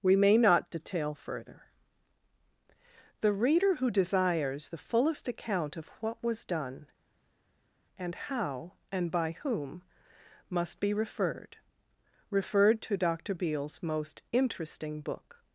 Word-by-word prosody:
We 190 0 +7
may 200 +2 +7
not 210 -7 +6
detail 160 -2 -3
further. 145 - -10 1.6
The 210 -1 +4
reader 325 - +4
who 255 -4 +1
desires 175 -7 +1
the 165 - -8
fullest 255 - +1
account 185 -10 -2
of 160 - -9
what 225 +1 -4
was 230 -1 -1
done, 150 -4 -4 1.1
and 175 -1 -4
how, 180 - -4 0.2
and 180 -4 -1
by 165 -2 +1
whom, 175 - -4 0.7
must 175 -2 -2
be 205 0 +2
referred 215 +1 -2 0.7
referred 205 +2 +4
to 205 - -1
Doctor 175 +1 -1
Beale's 155 -3 -3
most 155 -1 -4
interesting 160 -11 -1
book. - - -8
185 Hz, 120 wpm, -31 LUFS, 160-220 Hz, 1.6 s, We